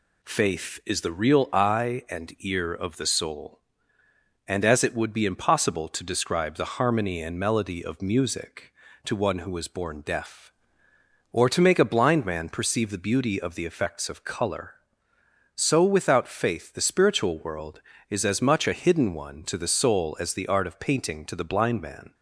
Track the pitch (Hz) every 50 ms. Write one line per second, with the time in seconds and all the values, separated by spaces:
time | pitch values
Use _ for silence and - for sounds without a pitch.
0 | _ _ _ _ _ - - - 107 98 90 - - - - - _ - 104 87
1 | - 87 82 87 110 131 147 143 127 - - 95 101 104 104 113 120 120 120 -
2 | - - 92 85 82 - - _ - 98 95 92 87 85 85 85 92 90 - -
3 | 80 - - - 87 78 78 73 71 - - _ _ _ _ _ _ _ _ _
4 | _ _ _ _ _ _ _ _ _ - 98 98 101 107 123 127 - 120 - 113
5 | 113 110 104 110 107 98 90 - - - 165 156 - 143 87 82 80 80 - -
6 | 90 90 90 - - - 95 82 80 78 78 - 85 - - - 127 123 117 113
7 | 104 98 90 85 80 82 85 87 98 104 113 110 101 - 90 82 - 82 80 -
8 | 98 95 107 131 135 117 - - - - _ - - _ _ _ - - - _
9 | _ - 117 98 104 101 92 92 82 95 92 85 82 - _ 92 87 82 76 76
10 | 71 - 87 73 - - - - - - _ _ _ _ _ _ _ _ _ _
11 | _ _ _ _ _ _ - 117 120 123 - 175 180 185 180 - 143 107 117 117
12 | 120 143 165 160 123 95 87 82 82 85 - - 110 - - 120 113 101 104 90
13 | 90 104 117 135 131 113 98 98 - 90 80 - 85 82 - - 107 85 - -
14 | - - 80 - _ - - - 123 101 80 - - - - _ _ _ _ _
15 | _ _ _ _ _ _ _ _ _ _ _ - - - 156 160 180 196 196 185
16 | - - 139 123 - - - - - 110 85 82 - - _ - - - - -
17 | 185 208 202 - - 92 82 78 - 82 78 78 78 76 - - _ - - -
18 | _ _ 104 98 110 101 98 - 123 131 151 156 - - - - - 175 180 165
19 | 127 98 82 76 71 71 71 76 80 - - 87 85 82 - - - 127 107 95
20 | 82 78 - - 87 85 - 101 92 - 98 98 92 87 - _ - - 143 123
21 | - - 78 78 76 - - 87 85 80 92 101 113 117 120 104 78 71 - -
22 | - - _ _